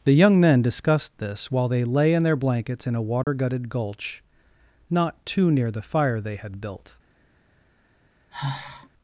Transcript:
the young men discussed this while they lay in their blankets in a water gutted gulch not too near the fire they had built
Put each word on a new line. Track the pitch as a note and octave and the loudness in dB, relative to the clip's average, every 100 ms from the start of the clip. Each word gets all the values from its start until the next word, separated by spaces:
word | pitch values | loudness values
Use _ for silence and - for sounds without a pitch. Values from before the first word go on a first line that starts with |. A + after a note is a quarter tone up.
the | C#3 | 4
young | C#3+ G3+ F#3+ | 6 6 6
men | E3+ C3 | 6 6
discussed | A#2+ - - D#3 - _ | 2 -2 0 0 -2 _
this | G#2 G2+ - | -10 -8 -4
while | B2+ B2+ | -2 0
they | B2 | -2
lay | A#2+ C3+ D#3 | 0 2 2
in | E3 | 2
their | E3 | 0
blankets | D3 C3+ A#2+ A2 A#2+ B2+ | 0 0 -2 -4 -8 -4
in | |
a | A#2 | -4
water | A2 A#2+ C3 | -2 -4 -4
gutted | C3+ B2+ B2+ A#2+ | -4 -4 -4 -6
gulch | B2 G#2 G#2 - - _ _ _ _ _ _ _ | -6 -6 -8 -12 -14 _ _ _ _ _ _ _
not | F3 E3+ - | -2 -2 -4
too | - - F3+ | -6 0 2
near | C#3+ A#2 | 2 0
the | G#2+ | -4
fire | - D#3 C#3 A2+ | -4 -2 0 -2
they | G#2+ | -6
had | G#2 G#2 G2 | -10 -12 -12
built | G#2+ F#2+ - _ _ _ _ _ _ _ _ _ _ _ _ _ _ - C#3 - - - - _ | -12 -12 -18 _ _ _ _ _ _ _ _ _ _ _ _ _ _ -10 -8 -8 -14 -20 -20 _